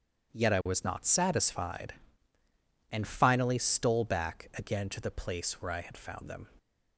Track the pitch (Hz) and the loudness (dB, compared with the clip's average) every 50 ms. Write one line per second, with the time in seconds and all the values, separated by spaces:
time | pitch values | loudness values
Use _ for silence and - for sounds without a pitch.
0 | _ _ _ _ _ _ - 113 113 110 104 92 - - 92 - - 92 90 - | _ _ _ _ _ _ -2 2 2 4 4 2 2 0 -2 0 0 -2 -4 -2
1 | - - - - 185 190 170 107 - - - - 90 87 - - - - - - | 0 0 2 4 4 4 2 2 0 0 -2 -4 -4 -4 -6 -8 -10 -12 -12 -16
2 | - - _ _ _ _ _ _ _ _ _ _ _ _ _ _ _ _ - 110 | -20 -20 _ _ _ _ _ _ _ _ _ _ _ _ _ _ _ _ -4 -4
3 | 104 - - - 143 127 127 123 127 123 127 120 - - - - - 117 117 117 | -4 -4 4 6 8 8 8 6 4 2 0 0 0 -2 0 2 2 4 4 4
4 | 113 110 95 87 82 82 - - - - - - 104 - 110 101 101 98 - - | 2 2 0 0 0 -4 -6 -10 -18 -12 -10 -10 -6 -4 -4 -2 -2 -4 -6 -6
5 | - - - - - - 92 85 85 - - - - 90 85 87 85 - - - | -6 -6 -6 -6 -6 -4 -4 -4 -4 -6 -6 -6 -6 -6 -6 -6 -6 -10 -16 -14
6 | - 90 87 - - - 92 90 90 - - - _ _ _ _ _ _ _ | -12 -12 -12 -10 -10 -10 -12 -12 -12 -16 -20 -20 _ _ _ _ _ _ _